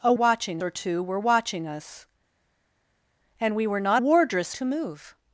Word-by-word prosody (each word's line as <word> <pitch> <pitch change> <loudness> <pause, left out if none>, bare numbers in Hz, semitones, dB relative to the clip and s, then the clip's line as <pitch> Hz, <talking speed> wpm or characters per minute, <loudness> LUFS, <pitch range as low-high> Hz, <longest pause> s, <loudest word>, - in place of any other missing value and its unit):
A 240 0 +6
watching 230 -7 +1
or 180 - -2
two 175 0 -4
were 190 +2 -4
watching 230 -6 +1
us, 150 0 -12 1.3
and 220 -1 0
we 220 0 0
were 205 -1 -1
not 205 +6 +3
wardress 255 - +3
to 260 - -7
move. 265 - -6
215 Hz, 155 wpm, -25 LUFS, 180-240 Hz, 1.3 s, A